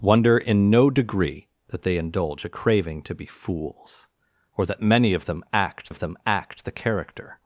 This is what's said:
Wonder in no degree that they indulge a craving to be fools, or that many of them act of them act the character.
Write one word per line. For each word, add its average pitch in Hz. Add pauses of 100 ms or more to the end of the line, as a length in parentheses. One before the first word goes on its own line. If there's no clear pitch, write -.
Wonder 113
in 104
no 123
degree 104 (200)
that -
they 90
indulge 82
a -
craving 85
to -
be -
fools, - (500)
or 98
that 98
many 110
of 82
them 85 (100)
act -
of -
them 87
act -
the 98
character. -